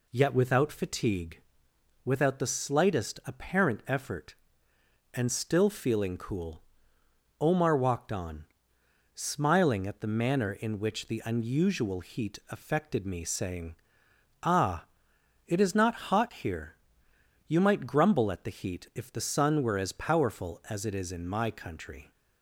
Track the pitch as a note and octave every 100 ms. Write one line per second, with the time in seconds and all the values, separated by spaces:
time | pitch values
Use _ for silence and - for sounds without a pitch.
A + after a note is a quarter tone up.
0 | _ A#2+ C#3 B2 B2 B2+ D3+ - F3+ -
1 | B2 F#2+ E2 - _ _ _ _ _ _
2 | - C3 C#3+ C3 B2+ - - C#3+ F#3+ D3
3 | G#2 - - - - F#3 F3 G#2+ - C3+
4 | - F2+ - - _ _ _ _ _ _
5 | _ - B2 - - E3 G3+ G3+ C3+ G#2+
6 | G2 F2+ - G2+ E2 D2+ _ _ _ _
7 | _ _ _ _ D3+ F3+ E3+ D3 B2+ A#2
8 | - G#2 E2+ D#2 D#2 _ _ _ _ _
9 | _ - - - D3 F3+ E3 G#2 F#2+ -
10 | A2 A2 A#2+ C#3 G2+ G2+ A2+ G#2 G#2+ -
11 | - A2+ A2+ A#2 A2+ C#3 F#3+ E3+ G#2+ F#2
12 | - - G2+ - - - - D3+ - A2+
13 | F#2+ F2 E2 - F#2+ F2+ E2 D#2+ _ _
14 | _ _ _ _ D#3+ F3+ A2+ E2+ - _
15 | _ _ _ _ _ E3+ G3 G#3+ A3+ -
16 | - G3 A#3 - A2 E2+ D2+ _ _ _
17 | _ _ _ _ _ D#3+ G3+ G3+ B2 C#3+
18 | F3+ D#3 G#2+ E2+ - - G2 F2 - -
19 | - A#2 - - C#3+ D3+ A#2 G2 F#2+ -
20 | - E3 B2 - F2+ - - G#2+ G#2+ G2
21 | F2 F2+ F2 G#2+ A2+ - F2+ E2 - -
22 | - _ _ _